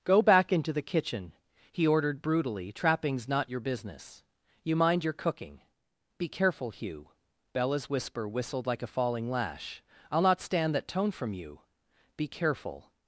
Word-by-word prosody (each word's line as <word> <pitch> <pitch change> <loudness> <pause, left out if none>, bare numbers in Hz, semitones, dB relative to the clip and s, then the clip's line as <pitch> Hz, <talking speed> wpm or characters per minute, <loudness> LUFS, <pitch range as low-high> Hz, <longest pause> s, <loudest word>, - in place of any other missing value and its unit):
"Go 190 +3 +7
back 185 -4 +8
into 160 -3 +2
the 150 - -1
kitchen," 125 - -3 0.4
he 165 -2 +2
ordered 150 -2 +3
brutally; 130 - -1
"trapping's 150 -3 +1
not 140 -1 0
your 125 0 -4
business. 125 -3 -7 0.4
You 160 0 0
mind 165 +1 +4
your 160 -1 0
cooking." 80 - -5 0.6
"Be 175 -2 -3
careful, 175 -11 +1
Hugh!" 75 -6 -10 0.4
Bella's 130 +1 -1
whisper 125 -5 -3
whistled 125 +3 -4
like 125 -2 -1
a - - -5
falling 120 -2 -1
lash, 125 -6 -4 0.3
"I'll 160 - +3
not 185 0 +5
stand 160 -4 0
that - - -1
tone 195 +3 0
from 120 - -5
you. 80 -6 -11 0.5
Be 150 - -3
careful!" 155 0 -3
140 Hz, 160 wpm, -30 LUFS, 120-160 Hz, 0.6 s, back